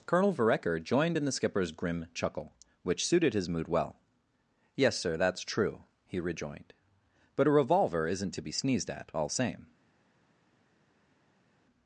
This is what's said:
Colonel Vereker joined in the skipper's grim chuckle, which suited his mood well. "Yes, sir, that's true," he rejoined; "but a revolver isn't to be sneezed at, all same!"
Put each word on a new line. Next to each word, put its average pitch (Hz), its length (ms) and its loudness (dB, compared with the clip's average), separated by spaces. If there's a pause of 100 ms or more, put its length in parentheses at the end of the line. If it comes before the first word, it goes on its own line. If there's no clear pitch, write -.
Colonel 185 280 4
Vereker 113 480 2
joined 156 360 2
in 147 100 0
the 131 60 0
skipper's 92 400 0
grim 85 420 -4
chuckle, 78 400 -6 (280)
which - 240 0
suited 165 280 4
his 90 160 0
mood 80 180 -2
well. 78 300 0 (760)
"Yes, 127 220 2
sir, 80 200 -2
that's 90 240 0
true," 85 420 -2 (220)
he - 140 -4
rejoined; 80 540 -8 (640)
"but 139 120 4
a 151 40 4
revolver 135 560 2
isn't 92 240 -2
to - 100 -8
be 78 100 -10
sneezed 117 380 -2
at, 71 240 -10
all 76 160 -2
same!" - 380 -4 (2250)